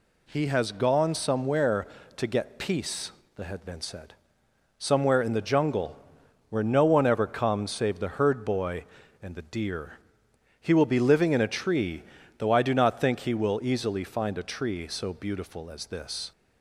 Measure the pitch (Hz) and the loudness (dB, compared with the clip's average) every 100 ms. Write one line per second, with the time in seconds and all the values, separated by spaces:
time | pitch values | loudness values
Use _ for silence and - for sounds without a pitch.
0 | _ _ _ 147 147 135 110 101 123 143 | _ _ _ -4 0 0 0 0 2 4
1 | 160 160 - 131 131 151 139 101 - - | 2 0 -2 -2 0 0 2 0 -4 -16
2 | - - 120 123 - - - 170 - - | -20 -6 -2 -2 -2 -10 -4 -4 -4 -10
3 | - - _ - 87 95 85 82 - 85 | -12 -16 _ -14 -10 -10 -10 -12 -12 -12
4 | 78 - _ _ _ _ _ _ - 139 | -18 -20 _ _ _ _ _ _ 2 2
5 | 135 131 117 113 95 139 151 110 80 - | 6 4 2 -2 0 0 2 -2 -4 -10
6 | - - _ _ _ 110 110 135 160 156 | -20 -20 _ _ _ -2 2 4 6 6
7 | 131 113 104 - 113 104 101 - 107 92 | 4 2 0 0 0 0 -4 -2 -2 -2
8 | 95 - 143 127 107 98 90 87 - - | -8 0 0 0 -2 -2 -2 -6 -12 -20
9 | - _ 92 87 80 117 104 87 71 - | -20 _ -14 -14 -10 -6 -4 -6 -10 -18
10 | _ _ _ _ _ _ - 165 135 123 | _ _ _ _ _ _ 2 4 6 4
11 | 123 151 170 135 110 - 190 165 92 78 | 6 6 6 2 2 -2 -2 -2 -2 -6
12 | - - - _ 110 117 127 131 120 - | -14 -20 -20 _ 2 2 4 4 4 4
13 | 135 120 - 113 107 104 127 127 113 98 | 0 0 -2 0 0 0 0 -2 -2 -4
14 | 87 117 107 90 87 - 127 90 82 - | -4 -4 -2 -4 -8 -6 -4 -4 -6 -6
15 | 98 87 101 98 87 87 82 76 - 87 | -6 -6 -6 -6 -8 -12 -14 -14 -10 -10
16 | 76 - - _ _ _ | -10 -10 -12 _ _ _